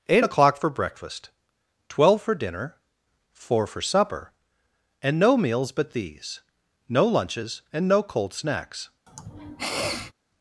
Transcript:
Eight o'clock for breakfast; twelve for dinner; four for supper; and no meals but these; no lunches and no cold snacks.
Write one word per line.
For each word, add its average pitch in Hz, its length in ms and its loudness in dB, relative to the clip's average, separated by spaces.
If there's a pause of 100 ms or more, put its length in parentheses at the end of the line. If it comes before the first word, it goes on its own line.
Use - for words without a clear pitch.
Eight 208 180 4
o'clock 143 340 4
for 170 120 -2
breakfast; - 600 -6 (580)
twelve 190 340 4
for - 100 -2
dinner; 110 440 -6 (560)
four 110 340 -2
for 90 140 -10
supper; - 520 -2 (720)
and 143 160 0
no 240 180 6
meals 127 360 0
but 147 180 -4
these; 85 500 -8 (460)
no 131 180 4
lunches 117 580 -2 (100)
and 185 160 -2
no 202 120 6
cold 110 320 -4
snacks. - 580 -8 (1500)